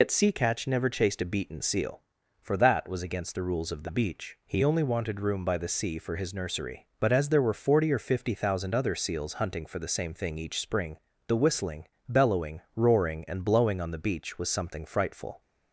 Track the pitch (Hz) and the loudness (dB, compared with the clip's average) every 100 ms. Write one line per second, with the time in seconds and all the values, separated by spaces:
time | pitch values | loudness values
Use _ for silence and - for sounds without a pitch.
0 | 127 - 208 - 117 117 - 127 127 - | 2 4 2 2 0 0 -2 0 0 2
1 | 104 - 90 101 - 80 - 101 73 - | 0 2 -2 -2 -4 -6 -2 -2 -2 -8
2 | _ _ _ _ - 95 123 95 - 90 | _ _ _ _ -4 4 4 4 -2 -6
3 | 85 90 85 - 90 87 82 78 80 80 | -4 -6 -4 -4 -2 -2 -2 -6 -4 -2
4 | 107 - - - _ - 139 165 143 117 | -2 -4 -14 -16 _ 2 2 2 2 0
5 | 113 101 104 98 92 87 85 - 98 80 | -2 -2 0 0 0 0 -2 -2 -2 -4
6 | - 85 90 95 90 - 65 - _ _ | -4 -4 -4 -6 -6 -6 -6 -10 _ _
7 | 110 127 147 151 123 104 - 151 156 131 | 2 2 4 4 4 0 2 4 4 0
8 | - 127 - 101 104 95 95 117 120 85 | 0 -2 0 -2 0 0 0 -2 0 -2
9 | - 80 73 - 104 87 78 87 82 - | -4 -4 -4 -4 -4 -4 -6 -8 -4 -4
10 | 85 80 90 78 80 - - 110 82 76 | -4 -4 -4 -4 -6 -8 -2 -2 -2 -10
11 | _ _ - 117 151 - 90 78 - _ | _ _ 0 4 4 2 -4 -6 -14 _
12 | - 123 131 95 78 78 _ - 120 113 | 0 2 4 2 -2 -8 _ 2 6 6
13 | 85 80 82 92 92 110 117 95 85 82 | 4 -2 -6 -4 2 4 4 0 -2 -2
14 | 107 82 - - 87 - 87 78 - 104 | -2 -4 -8 -8 -4 -2 -4 -8 -4 -2
15 | 95 - - - _ _ _ | -2 -4 -12 -12 _ _ _